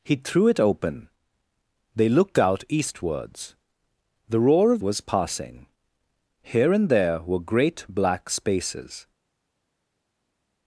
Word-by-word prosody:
He 150 - 0
threw 170 - +1
it 235 - +3
open. 105 -2 -1 0.9
They 110 0 +3
looked 185 +10 +3
out 95 +1 +2
eastwards. 150 -2 -5 0.7
The 115 0 0
roar 160 - +5
of 245 - 0
was 105 +2 -3
passing. - - -5 0.8
Here 135 +10 +2
and 205 0 +2
there 85 -3 +2
were 90 +2 -3
great 120 - -1
black 95 -3 -2
spaces. 95 -4 -4
115 Hz, 115 wpm, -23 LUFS, -, 0.9 s, roar